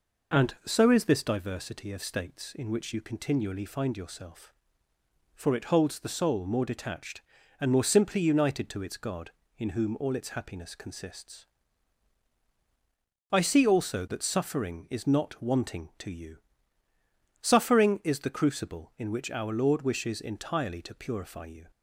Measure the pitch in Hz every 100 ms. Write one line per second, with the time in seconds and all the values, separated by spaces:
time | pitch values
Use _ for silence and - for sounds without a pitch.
0 | _ _ _ 147 123 - - - 226 247
1 | - 139 - 104 95 92 - - 104 98
2 | - 101 87 - - - 113 110 - 110
3 | - 113 - 143 101 95 101 - 135 107
4 | 85 - 90 - - _ _ _ _ _
5 | _ _ _ _ 151 123 - 170 151 -
6 | - - 170 110 90 120 123 123 120 87
7 | - - _ _ _ _ 139 131 123 208
8 | 202 208 165 151 147 139 - 101 95 -
9 | - 87 82 _ _ _ 110 95 107 113
10 | 139 131 - 120 - 92 85 - 98 -
11 | 92 - - - _ _ _ _ _ _
12 | _ _ _ _ _ _ _ _ _ _
13 | _ _ _ 190 175 285 247 185 - 101
14 | 92 107 - 190 - 147 95 85 - 123
15 | - 139 - - 117 131 113 87 80 _
16 | 104 85 80 78 _ _ _ _ _ _
17 | _ _ _ _ - 233 - 240 208 196
18 | 170 139 135 - 147 - 98 85 78 -
19 | 110 113 - 120 110 110 135 147 131 120
20 | 120 110 117 107 - 165 113 87 - -
21 | - 110 90 - 82 82 82 _